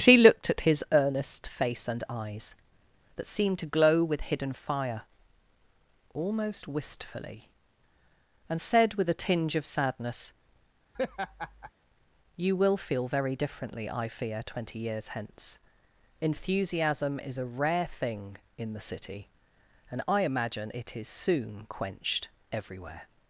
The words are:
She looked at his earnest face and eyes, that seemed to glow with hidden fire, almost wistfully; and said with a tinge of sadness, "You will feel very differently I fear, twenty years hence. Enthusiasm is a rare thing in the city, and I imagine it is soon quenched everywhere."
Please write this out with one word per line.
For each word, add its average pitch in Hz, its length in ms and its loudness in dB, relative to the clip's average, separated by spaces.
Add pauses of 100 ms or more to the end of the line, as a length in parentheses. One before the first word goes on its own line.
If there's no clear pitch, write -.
She 254 160 12
looked - 320 8
at - 120 0
his 156 300 4
earnest 139 540 2
face - 420 -4
and 120 220 -4
eyes, 107 460 -4 (640)
that - 100 -6
seemed 196 320 0
to 151 120 -6
glow 160 360 6
with 156 160 -2
hidden 135 320 -2
fire, 131 500 -4 (1120)
almost 214 540 -2
wistfully; - 800 -8 (1000)
and 165 120 0
said 226 340 6
with 196 160 2
a 165 60 2
tinge 165 400 2
of 151 100 0
sadness, - 680 -2 (2000)
"You 185 180 0
will 196 220 4
feel 127 320 -2
very 135 260 -2
differently 117 540 -6
I 117 180 -4
fear, 110 360 -6
twenty - 380 -8
years 110 260 -6 (100)
hence. - 400 -8 (640)
Enthusiasm 160 1000 0
is 123 180 -6
a 123 140 -6
rare 156 340 0
thing 104 500 -6 (220)
in 110 160 -6
the 104 120 -6
city, - 440 -6 (600)
and 127 160 -6
I 202 140 2
imagine 117 520 -2
it - 240 -10
is 107 100 -4
soon 110 640 0
quenched - 600 -6 (200)
everywhere." 92 540 -8 (240)